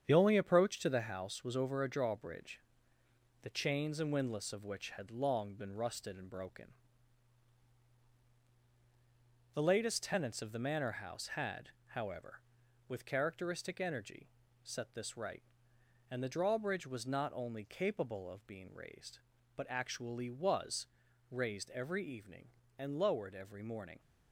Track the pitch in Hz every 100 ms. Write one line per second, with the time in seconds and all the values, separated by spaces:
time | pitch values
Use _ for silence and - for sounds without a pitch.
0 | - 156 202 208 - 175 202 - 165 127
1 | 113 92 95 - 123 123 131 135 135 139
2 | 120 104 85 87 - - _ _ _ _
3 | _ _ _ _ - - 151 143 151 151
4 | 156 143 127 107 - 104 101 98 - -
5 | 98 113 139 120 104 101 98 101 117 -
6 | 110 95 92 92 92 - - - _ _
7 | _ _ _ _ _ _ _ _ _ _
8 | _ _ _ _ _ _ _ _ _ _
9 | _ _ _ - - - 156 202 226 -
10 | - 196 131 - 110 113 131 156 127 101
11 | 95 85 - - 123 92 - - - 123
12 | 104 85 - - _ - _ _ - 127
13 | - 135 156 - 175 175 - 180 185 131
14 | 98 - - - _ _ - - 113 -
15 | 107 - 101 90 _ _ - - _ _
16 | _ 127 127 160 190 220 202 185 127 127
17 | 120 139 143 80 120 113 104 - 190 208
18 | 135 104 90 92 - 98 92 95 80 -
19 | - - _ _ _ - 135 127 127 -
20 | 120 120 123 123 190 123 - - - _
21 | _ _ _ 123 120 101 - 127 135 185
22 | 165 120 98 90 - - _ - 139 143
23 | 202 139 98 95 98 101 110 113 90 78
24 | _ _ _